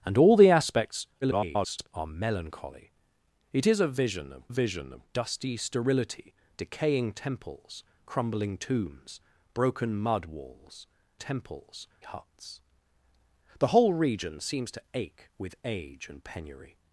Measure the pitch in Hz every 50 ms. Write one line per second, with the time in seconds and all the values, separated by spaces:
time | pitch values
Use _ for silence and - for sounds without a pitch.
0 | _ 98 101 123 156 202 233 208 202 190 175 160 - - - 117 110 - - -
1 | - _ _ _ 135 131 - 101 107 - 73 104 95 - - - - _ - 85
2 | 78 78 78 82 107 113 110 92 82 78 - - - 69 67 67 - - _ _
3 | _ _ _ _ _ _ _ _ _ _ - 135 131 214 220 202 185 151 127 131
4 | 131 117 92 87 71 67 67 64 - _ 120 131 123 110 90 85 69 65 65 -
5 | - _ _ 123 117 - - - - 131 120 110 - - - 123 120 135 135 131
6 | 117 - - - - - _ _ _ _ _ - - - - - 156 156 143 127
7 | 123 110 98 - - 139 131 - - - 67 - _ - - - - _ _ _
8 | _ - - - 120 117 110 107 104 101 98 92 - - 131 120 101 78 69 67
9 | _ - - - _ _ _ _ _ _ _ 117 123 127 123 - 123 117 107 101
10 | 104 113 113 101 82 80 78 76 67 64 64 64 - - - - - _ _ _
11 | _ _ _ _ - - 139 123 - - 76 71 - - - - - _ _ _
12 | - - - - - _ _ _ - - - - _ _ _ _ _ _ _ _
13 | _ _ _ _ _ _ _ _ _ _ - - 139 127 - 233 240 208 180 160
14 | 165 139 113 95 - 85 78 73 - - - 135 123 - - - _ _ - 127
15 | 104 - _ - - _ _ - 98 92 - _ - 123 110 95 78 69 67 67
16 | - - 73 71 _ - - 90 80 73 69 65 - - _ _ _ _